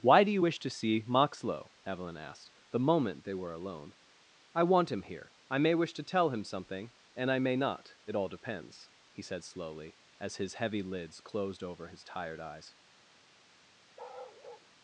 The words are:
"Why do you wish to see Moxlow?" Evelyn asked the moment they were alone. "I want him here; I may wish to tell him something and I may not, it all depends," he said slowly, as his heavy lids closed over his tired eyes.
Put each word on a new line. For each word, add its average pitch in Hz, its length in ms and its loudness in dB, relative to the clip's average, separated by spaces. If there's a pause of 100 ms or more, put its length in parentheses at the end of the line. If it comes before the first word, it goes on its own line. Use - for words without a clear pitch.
"Why 147 220 10
do 202 80 4
you 196 100 4
wish 170 220 2
to 131 100 -4
see 110 380 2
Moxlow?" 123 640 2 (120)
Evelyn 90 320 -6
asked - 360 -16 (180)
the 117 80 0
moment 127 460 2
they 98 100 -4
were 90 160 -6
alone. 82 440 -10 (600)
"I 170 80 4
want 175 300 4
him 98 100 -2
here; - 300 -14 (180)
I 135 80 0
may 160 160 6
wish 165 200 2
to 143 100 -8
tell 175 240 4
him 110 160 -2
something 95 480 -8 (240)
and 127 160 2
I 131 80 2
may 131 160 2
not, 127 400 -2 (100)
it 107 80 -6
all 98 140 0
depends," 90 600 -12 (200)
he - 100 -14
said 92 220 -8
slowly, 80 540 -10 (240)
as 101 160 -8
his 95 180 -6
heavy 107 280 -2
lids 90 360 -8
closed 98 460 -6
over 85 240 -12
his - 160 -18
tired 82 340 -10
eyes. 80 380 -14 (2000)